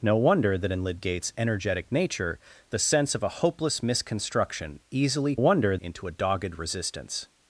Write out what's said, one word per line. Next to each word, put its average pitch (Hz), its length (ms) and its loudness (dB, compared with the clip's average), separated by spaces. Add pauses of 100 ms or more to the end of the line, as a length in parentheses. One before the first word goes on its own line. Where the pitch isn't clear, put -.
No 107 140 4
wonder 117 420 4
that 92 140 -2
in 92 120 -2
Lydgate's 90 540 -4
energetic 101 540 -2
nature 123 480 -2 (320)
the 107 80 -2
sense 147 340 2
of - 100 -2
a 98 60 0
hopeless - 540 0
misconstruction 107 960 -2 (100)
easily 139 460 0
wonder 120 460 4
into 90 260 -8
a 87 40 -4
dogged 92 480 -2
resistance. - 720 -8 (220)